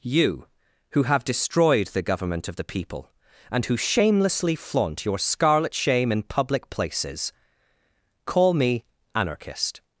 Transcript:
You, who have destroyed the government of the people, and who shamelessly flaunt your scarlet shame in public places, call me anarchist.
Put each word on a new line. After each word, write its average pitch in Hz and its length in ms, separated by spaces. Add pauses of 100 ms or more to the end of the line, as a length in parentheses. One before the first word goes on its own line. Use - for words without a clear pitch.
You, 123 460 (440)
who 143 120
have 131 200
destroyed 131 640
the - 140
government 87 460
of 85 80
the 82 80
people, - 480 (400)
and 123 140
who 120 120
shamelessly 196 760
flaunt 104 500
your 98 140
scarlet 151 540
shame 123 380
in 107 120
public - 460
places, - 640 (920)
call 185 280
me 123 320 (280)
anarchist. - 680 (180)